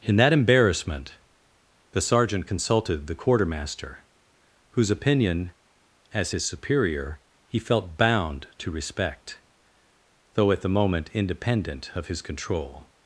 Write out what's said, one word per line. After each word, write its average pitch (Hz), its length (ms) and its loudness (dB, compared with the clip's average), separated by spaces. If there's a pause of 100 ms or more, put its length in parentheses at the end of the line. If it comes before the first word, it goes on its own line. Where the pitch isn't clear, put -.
In 107 120 2
that 127 180 6
embarrassment 110 800 2 (760)
the 95 100 -2
Sergeant 107 460 0
consulted 90 640 -2
the 82 80 -6
Quartermaster, 82 840 -2 (720)
whose 110 180 0
opinion, 98 600 0 (640)
as 98 180 -2
his 87 160 -6
superior, 80 760 -4 (300)
he 117 100 -4
felt 95 380 -2
bound 90 500 0 (120)
to - 120 -6
respect, - 680 -6 (960)
though 101 160 4
at 92 100 0
the 95 80 -4
moment 95 460 2
independent 101 800 -4
of 87 140 -6
his 85 120 -6
control. 73 680 -8 (160)